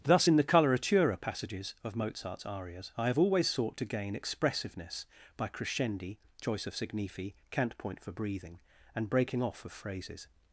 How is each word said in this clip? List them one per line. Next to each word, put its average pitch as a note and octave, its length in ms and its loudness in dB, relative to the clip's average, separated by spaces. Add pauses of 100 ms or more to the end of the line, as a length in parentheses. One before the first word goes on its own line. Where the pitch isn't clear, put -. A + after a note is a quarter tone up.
Thus, F3 260 6
in E3 100 10
the D3 80 6
coloratura D3+ 720 4
passages - 640 -6
of G#2+ 100 -6
Mozart's A2 520 -6
arias, F#2 520 -10
I A#2 100 0
have B2 100 2
always F#3 320 4
sought A2+ 280 -2
to A#2+ 80 -2
gain G2+ 300 -4
expressiveness - 880 -4 (300)
by G#2+ 140 -4
crescendi, G#2 720 -4 (200)
choice G#2+ 260 -2
of - 80 -6
signifi G2+ 600 -6 (180)
cant A#2+ 260 -2
point F#2+ 220 -6
for - 140 -12
breathing, F#2+ 460 -6 (360)
and A2 140 -2
breaking B2+ 340 2
off A2 220 -6
of - 80 -12
phrases. F#2 560 -10 (240)